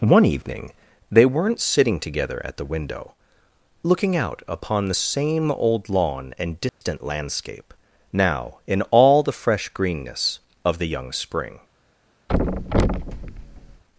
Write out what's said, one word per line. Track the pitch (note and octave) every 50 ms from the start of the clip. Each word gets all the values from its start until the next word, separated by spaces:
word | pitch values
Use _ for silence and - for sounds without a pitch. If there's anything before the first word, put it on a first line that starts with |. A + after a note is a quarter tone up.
One | - G#2+ D#3+ A3 G#3
evening | G#2 D2 C2 - - A#1 - A#1+ B1+ - _ _ _ _ _ _ _
they | G2+ A2 B2
weren't | C3+ C3 D3+ F#3 A3 A#3 -
sitting | - - - C#3+ C3+ B2 G2+ D#2+
together | - D#2+ D2 D2+ C#2 C2+ B1+ A#1+ -
at | - -
the | - D2
window, | C#2 D#2 D#2+ D2+ C2+ - - - - _ _ _ _ _ _ _ _ _ _ _ _ _ _ -
looking | E3+ F3 - - F#3+ F3+
out | E3 A#2 D#2+ A#1 - - -
upon | E2+ - - - A2 G#2 G2+ F#2+
the |
same | F2+ - - - - C3+ C#3+ D3+ D#3+ D#3+ D#3 D3+
old | C#3+ - - A2+ A2+ A2 F#2+ -
lawn | F#2+ F#2+ F2 D2+ C#2 C2+ C2 C2 -
and | - F2+ E2+ E2 E2
distant | - - _ _ - F2+ D#2+ -
landscape, | - C#2 D2 D2+ D2 C#2 - - - - G#1+ - - _ - _ _ _ _ _ _ _
now | - F#2+ F#2+ F2+ D2+ B1+ A#1+ A1+ - _ _
in | - G2 F#2+ G2 -
all | - A#2 C3 C3+ C#3+ D3 D3
the | C#3+
fresh | - - - A#2+ A2 G2 - -
greenness | _ - F#2+ F2+ E2+ D2+ C2 A#1+ A1+ - - - - - _ _ _ _ _
of | F2+ E2 E2
the | F2
young | D#2+ D2+ C2 C2 B1+ -
spring. | - - _ - E2 C2 A1 - - _ _ _ _ _ _ _ _ _ _ _ _ _ _ - - - - - - - - - - - - - - - - - - - - - - - - - - - - - - _ _ _